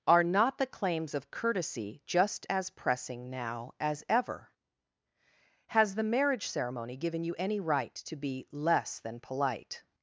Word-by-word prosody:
Are 175 Hz, +1 st, +9 dB
not 205 Hz, +9 st, +4 dB
the 270 Hz, -, +2 dB
claims 170 Hz, -, -2 dB
of 140 Hz, -1 st, -4 dB
courtesy 155 Hz, -, -2 dB
just 185 Hz, +4 st, +2 dB
as 190 Hz, -1 st, 0 dB
pressing 125 Hz, 0 st, -2 dB
now 120 Hz, -1 st, -5 dB
as 150 Hz, 0 st, -1 dB
ever? 240 Hz, +2 st, +1 dB, 1.2 s
Has 220 Hz, -3 st, +5 dB
the 220 Hz, -, +2 dB
marriage 255 Hz, 0 st, +3 dB
ceremony 125 Hz, 0 st, -3 dB
given 165 Hz, +3 st, -2 dB
you 170 Hz, -, -2 dB
any 205 Hz, +4 st, 0 dB
right 155 Hz, -7 st, 0 dB
to 160 Hz, -, -8 dB
be 135 Hz, -2 st, -5 dB
less 155 Hz, +3 st, +1 dB
than 115 Hz, +1 st, -8 dB
polite? 130 Hz, -2 st, -3 dB
160 Hz, 150 wpm, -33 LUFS, 130-195 Hz, 1.2 s, Are